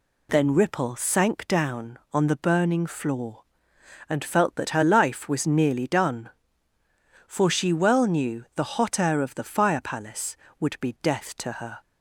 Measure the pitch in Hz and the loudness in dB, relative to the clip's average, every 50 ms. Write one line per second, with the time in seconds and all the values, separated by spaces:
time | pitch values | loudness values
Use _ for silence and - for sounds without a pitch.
0 | _ _ _ _ _ - - 147 143 143 139 165 208 - - - 131 120 123 - | _ _ _ _ _ 0 2 2 4 4 4 4 2 2 0 -4 -4 -4 -4 -6
1 | - - - 190 185 220 - - - - 190 170 156 139 123 120 113 117 120 - | -4 0 2 2 2 2 0 -4 -4 0 0 0 0 0 -4 -6 -10 -12 -14 -18
2 | _ _ - 147 151 147 151 - - 175 170 175 175 175 170 170 170 160 - - | _ _ 0 0 2 2 0 0 0 2 2 2 2 2 0 0 -2 -4 -6 -6
3 | - 151 135 123 120 113 110 - _ _ _ _ _ _ _ _ _ - - - | -4 -4 -4 -4 -6 -10 -12 -16 _ _ _ _ _ _ _ _ _ -20 -20 -20
4 | - _ 156 147 - - - - - - _ - - - - 160 156 160 202 226 | -8 _ -4 -4 -4 0 2 2 2 2 _ -6 -6 -2 0 2 4 6 6 4
5 | 185 135 123 - - - 143 135 - 160 147 156 156 147 127 123 127 - 170 180 | 4 2 -2 -8 -6 -4 -4 -2 0 0 2 4 2 2 2 -2 -2 0 0 2
6 | 185 156 123 117 117 - _ _ _ _ _ _ _ _ _ _ _ _ _ _ | 2 0 -2 -6 -12 -16 _ _ _ _ _ _ _ _ _ _ _ _ _ _
7 | _ _ _ - _ _ - - 196 175 - - - 185 170 160 180 208 247 262 | _ _ _ -20 _ _ 0 2 2 2 2 0 0 0 2 4 4 4 4 4
8 | 254 208 170 151 131 120 113 117 117 _ _ - 147 - - - 233 208 - - | 4 2 2 0 0 -2 -4 -8 -14 _ _ -4 -4 -4 0 -2 0 0 0 0
9 | 185 165 156 147 139 131 - - 139 - - - 208 208 170 127 - - - 117 | 0 2 2 0 -2 -2 -6 -12 -12 -4 0 2 2 4 2 0 -4 -6 -8 -8
10 | 104 107 - - - - - _ _ - _ _ 160 143 - _ - 127 117 _ | -10 -12 -10 -8 -10 -10 -10 _ _ -20 _ _ -4 -4 -4 _ -6 -6 -6 _
11 | - 160 139 120 - - - - - 123 117 - 117 117 104 - _ _ _ _ | -2 -2 -2 -2 -6 -14 -14 -10 -10 -10 -8 -8 -12 -12 -14 -16 _ _ _ _